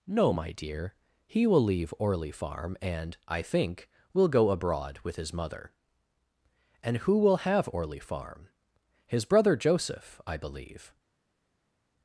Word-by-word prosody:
"No, 210 +1 +4
my 80 0 -4
dear. 75 +4 -8 0.3
He 230 +1 +2
will 175 - +6
leave 90 -5 -1
Orley 90 -8 -1
Farm, 85 +3 -8
and, 85 -2 -6
I - - -2
think, 85 - -2 0.2
will 190 0 +6
go 115 - +5
abroad 85 -7 -2
with - - -7
his 80 0 -7
mother." 85 -2 -8 1.1
"And 115 +1 -1
who 195 - +3
will 200 -4 +5
have 190 0 +2
Orley 85 -3 -5
Farm?" - - -11 0.6
"His 120 -2 -1
brother 205 -4 +6
Joseph, 160 +3 -1
I - - -6
believe." - - -13
100 Hz, 140 wpm, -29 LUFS, -, 1.1 s, will